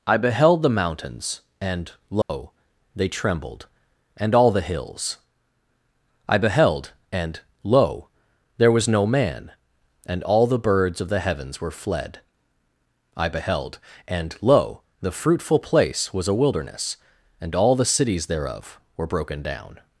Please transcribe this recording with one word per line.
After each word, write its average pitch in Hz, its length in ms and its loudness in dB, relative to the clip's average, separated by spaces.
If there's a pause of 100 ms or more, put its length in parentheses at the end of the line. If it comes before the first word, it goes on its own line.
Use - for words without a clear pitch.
I 110 100 4
beheld 135 460 4
the 147 60 4
mountains, 82 720 -4 (180)
and, 90 320 -4 (180)
lo, 87 440 -4 (420)
they 95 120 -2
trembled, 78 600 -4 (500)
and 107 160 0
all 120 160 8
the 101 120 2
hills. - 560 -8 (1080)
I 107 120 2
beheld, 101 540 2 (180)
and, 82 280 -6 (240)
lo, 104 460 2 (480)
there 117 140 6
was 117 160 2
no 107 180 4
man, 104 460 -2 (560)
and 90 160 -6
all 113 240 4
the 123 120 0
birds 95 420 2
of 87 80 -4
the 101 100 0
heavens 71 420 -4
were 80 100 -6
fled. - 500 -6 (920)
I 82 140 -2
beheld, 76 480 -4 (300)
and, 82 340 -6
lo, 101 400 2 (200)
the 95 100 -4
fruitful 160 480 0
place - 520 0
was 92 160 -4
a 101 60 0
wilderness, 92 640 -2 (420)
and 85 160 -8
all 110 200 4
the 127 100 0
cities 107 400 0
thereof 69 540 -8 (180)
were 80 100 -6
broken 78 360 -6
down." 69 380 -10 (200)